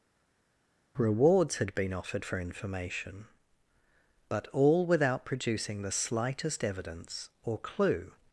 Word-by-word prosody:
Rewards 135 - +5
had 100 -1 -2
been 95 -1 -1
offered 90 -1 -5
for 95 - -4
information; 95 +2 -7 1.0
but 105 0 -3
all 150 +6 +5
without 145 -7 +3
producing 110 -6 -3
the 100 -1 -6
slightest 130 +6 -1
evidence 85 -4 -6
or - - -4
clue. - - -1
110 Hz, 110 wpm, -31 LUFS, 95-135 Hz, 1.0 s, Rewards